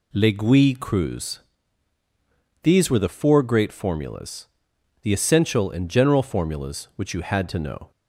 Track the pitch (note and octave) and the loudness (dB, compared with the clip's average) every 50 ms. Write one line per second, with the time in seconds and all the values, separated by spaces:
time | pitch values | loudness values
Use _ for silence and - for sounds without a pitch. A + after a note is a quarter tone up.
0 | _ _ - G#2 G#2+ A2 G2+ G#2 A2 A2+ C3 C#3 C#3 C#3 B2+ B2 - - A#2 F#2+ | _ _ -2 2 2 2 2 0 2 4 6 6 6 4 2 -4 -6 -2 -2 -2
1 | D#2+ C2 B1 B1 - - - - _ _ _ _ _ _ _ _ _ _ _ _ | -2 -2 -6 -8 -10 -12 -12 -14 _ _ _ _ _ _ _ _ _ _ _ _
2 | _ _ _ _ _ _ _ _ _ _ _ _ - D#3 F3+ F#3+ E3+ - C3+ G#2+ | _ _ _ _ _ _ _ _ _ _ _ _ 2 4 4 4 4 2 0 0
3 | F#2+ - - - - D3 D3+ D3 C3 A#2 A#2+ A2 G#2+ - - - - F#2+ E2+ D#2 | 0 -2 -4 -2 2 4 4 4 4 2 0 0 0 0 -4 -6 -4 -4 -4 -4
4 | C#2 B1 G#1 G1+ G1+ - - - - _ _ _ _ _ _ _ _ _ _ _ | -6 -8 -10 -12 -14 -14 -16 -16 -18 _ _ _ _ _ _ _ _ _ _ _
5 | _ G#2+ G2 - - - D#3+ D#3+ E3 - - A#2+ G2 F2+ - F2+ F#2 E2+ - B2 | _ -2 -2 -2 2 2 4 2 2 2 0 -2 -2 -2 -4 -8 -8 0 2 2
6 | C3 C#3+ C#3+ C#3 B2 - - G2 E2 D#2 D2+ C#2+ C#2 C#2 D2 - - _ _ - | 2 4 2 0 0 -2 -4 -4 -2 -2 -4 -6 -8 -8 -10 -12 -16 _ _ -10
7 | G2 - - F2 E2+ - G2+ G2 F#2 - - F2+ D#2 C#2 - - - _ _ _ | -10 -8 -6 -8 -6 -2 -2 -2 -2 -2 -4 -6 -6 -6 -10 -12 -16 _ _ _
8 | _ | _